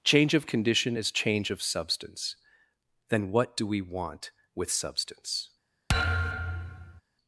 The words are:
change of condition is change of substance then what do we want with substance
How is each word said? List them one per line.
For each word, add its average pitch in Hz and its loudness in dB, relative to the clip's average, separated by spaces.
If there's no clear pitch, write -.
change 147 6
of 151 2
condition 117 2
is 110 -2
change 107 0
of 98 -4
substance - -6
then 101 2
what 117 2
do 113 -2
we 101 0
want 87 -6
with 87 -4
substance - -6